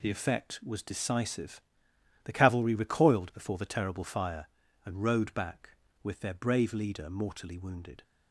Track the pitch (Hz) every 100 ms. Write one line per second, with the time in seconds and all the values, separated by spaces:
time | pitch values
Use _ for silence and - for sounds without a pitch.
0 | 107 98 - 117 - - - 107 - 98
1 | - 120 110 - 73 - _ _ _ _
2 | _ _ - - 135 120 117 107 107 -
3 | 160 110 90 - - 92 101 - 95 92
4 | 90 104 90 80 76 _ _ _ - 92
5 | 113 117 107 - 85 - - _ _ _
6 | 104 98 101 90 120 123 113 110 107 101
7 | 78 95 104 - 85 87 92 90 87 -
8 | _ _ _